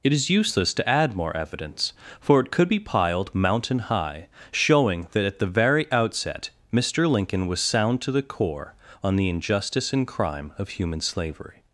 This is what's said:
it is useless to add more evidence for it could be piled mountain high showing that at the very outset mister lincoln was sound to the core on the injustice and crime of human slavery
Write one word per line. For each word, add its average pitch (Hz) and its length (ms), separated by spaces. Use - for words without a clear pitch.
it 139 100
is 147 180
useless 185 440
to - 140
add 135 260
more 80 220
evidence 78 560
for 143 200
it 127 120
could 175 180
be 208 120
piled 95 540
mountain 110 460
high 82 480
showing 107 640
that 101 140
at 98 140
the 104 60
very 120 460
outset 113 580
mister 123 340
lincoln 98 420
was 90 120
sound 117 420
to 139 100
the 135 100
core 82 540
on 95 140
the 95 100
injustice 101 640
and 131 160
crime 73 500
of 101 120
human 82 320
slavery - 720